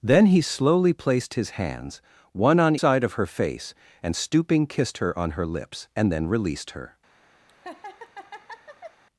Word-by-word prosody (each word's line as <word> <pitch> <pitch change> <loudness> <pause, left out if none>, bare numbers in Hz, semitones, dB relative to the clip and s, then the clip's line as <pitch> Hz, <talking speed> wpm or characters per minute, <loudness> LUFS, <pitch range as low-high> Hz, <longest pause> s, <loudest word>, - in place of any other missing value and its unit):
Then 135 - +7
he 185 -3 +6
slowly 165 +5 +2
placed 125 -6 -2
his - - -4
hands 65 +2 -8 0.3
one 165 - +4
on 160 -2 +4
side 130 -3 +2
of - - -3
her - - -2
face - - -5 0.3
and 85 -1 -4
stooping 155 - +1
kissed 140 -4 -4
her 85 - -3
on 85 -2 -3
her 85 +2 -5
lips, 80 +1 -9
and 105 -3 +1
then 80 0 -3
released 110 +4 -4
her. - - -15
130 Hz, 150 wpm, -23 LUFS, -, 0.3 s, Then